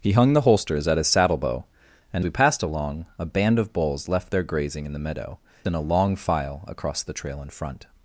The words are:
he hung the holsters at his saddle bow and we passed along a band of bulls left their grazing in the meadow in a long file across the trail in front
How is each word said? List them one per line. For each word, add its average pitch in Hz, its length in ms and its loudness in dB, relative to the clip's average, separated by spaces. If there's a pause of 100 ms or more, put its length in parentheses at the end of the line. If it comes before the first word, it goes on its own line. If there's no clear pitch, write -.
he 101 120 2
hung 123 200 6
the 147 80 4
holsters 92 460 2
at 80 100 4
his 78 100 0
saddle 90 300 4
bow 64 280 -4 (460)
and 90 140 -2
we 87 80 -2
passed 143 320 2
along 78 420 -4 (140)
a 85 80 -4
band 104 320 2
of 104 120 -2
bulls 73 380 -2
left 90 220 -2
their 92 120 0
grazing 73 440 -4
in 73 60 -8
the 73 60 -8
meadow 76 400 -8 (280)
in 85 80 0
a 80 40 -2
long 90 360 2
file 73 520 -4
across - 360 -6
the - 100 -10
trail 71 280 -8
in 69 80 -12
front 69 360 -10 (200)